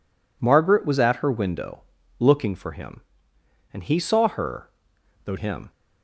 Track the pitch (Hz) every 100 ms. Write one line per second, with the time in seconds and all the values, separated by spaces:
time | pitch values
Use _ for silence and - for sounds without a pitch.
0 | _ _ _ _ 117 147 165 202 - 139
1 | 120 123 143 113 95 87 50 - _ _
2 | _ _ 123 139 110 92 82 73 62 -
3 | _ _ _ _ _ _ _ 107 85 165
4 | - 220 226 - 73 55 - _ _ _
5 | _ _ - 95 107 69 - _ _ _